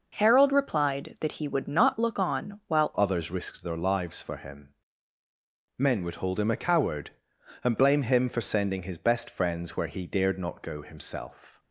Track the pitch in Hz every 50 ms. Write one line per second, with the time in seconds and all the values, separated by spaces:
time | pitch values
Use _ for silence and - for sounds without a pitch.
0 | _ _ - - 208 220 240 262 277 269 277 277 277 - - 156 147 143 139 139
1 | 143 - - _ - 151 - - 151 143 139 135 135 - 143 160 233 269 254 -
2 | 226 226 220 - 190 156 139 131 131 - 208 - _ _ 165 156 156 147 - -
3 | 101 90 95 85 82 - 87 90 - - - - - 87 82 82 85 92 98 95
4 | 90 85 - - - - 76 71 - 71 69 71 73 71 _ _ _ _ _ _
5 | _ _ _ _ _ _ _ _ _ _ _ _ _ _ _ - 131 139 127 101
6 | 87 87 - - 95 92 92 98 104 110 113 - - - 175 165 117 87 76 76
7 | - - _ _ _ _ _ _ _ - - - - 123 117 - 131 139 143 147
8 | 131 110 135 123 127 123 - 123 - - - 104 101 98 95 92 87 95 90 -
9 | _ 117 117 - - - - - 92 87 85 85 85 82 - - 85 78 - 95
10 | 90 80 - 95 95 95 92 92 90 85 - - - - 78 76 71 - 78 82
11 | - - - 71 58 64 - - - - - _ _ _